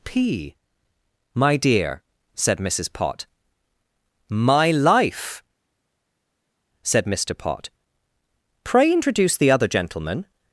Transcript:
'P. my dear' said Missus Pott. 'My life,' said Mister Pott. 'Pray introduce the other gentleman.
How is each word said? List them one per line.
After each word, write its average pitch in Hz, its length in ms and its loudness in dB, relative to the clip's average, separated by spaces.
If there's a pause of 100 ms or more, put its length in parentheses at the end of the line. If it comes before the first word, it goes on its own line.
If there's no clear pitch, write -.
'P. 147 520 -4 (800)
my 143 220 2
dear' 104 440 0 (320)
said 98 260 -2
Missus 92 280 -4
Pott. - 400 -6 (1000)
'My 135 420 2
life,' 160 720 0 (1400)
said 110 240 0
Mister 98 280 -4
Pott. - 360 -8 (960)
'Pray 285 280 4
introduce 240 440 0
the 135 160 4
other 123 160 2
gentleman. 87 580 -4 (260)